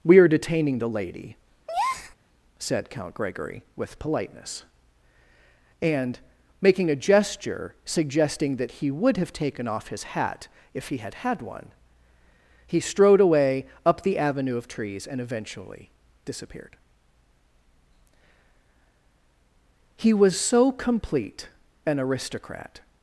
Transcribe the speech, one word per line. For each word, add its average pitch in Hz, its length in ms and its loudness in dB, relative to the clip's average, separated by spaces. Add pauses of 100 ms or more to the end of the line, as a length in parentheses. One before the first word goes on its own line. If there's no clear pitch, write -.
"We 175 140 10
are 180 100 10
detaining 151 520 0
the 117 100 -2
lady," 107 480 -8 (1200)
said - 320 -6
Count 90 240 -12
Gregory, 92 500 -8 (120)
with - 220 -10
politeness; - 680 -8 (1160)
and, 135 380 -2 (420)
making 190 280 4
a 147 60 0
gesture 131 760 0 (100)
suggesting 147 720 0
that 120 160 -4
he 147 180 -4
would 190 280 0
have 175 160 -4
taken 127 340 -6
off 107 200 -6
his - 160 -10
hat - 440 -6 (240)
if - 180 -10
he 135 80 -6
had 107 180 -12
had 247 260 -6
one, - 300 -14 (960)
he 170 120 0
strode 202 400 6
away 139 460 4 (180)
up 170 180 2
the 196 160 0
avenue 135 380 -2
of 120 120 -8
trees 101 400 -10
and 131 120 -8
eventually 110 720 -12 (340)
disappeared. - 520 -14 (3250)
He 220 180 4
was 196 260 6
so 254 360 4
complete - 760 -4 (360)
an 147 160 0
aristocrat - 800 -8 (220)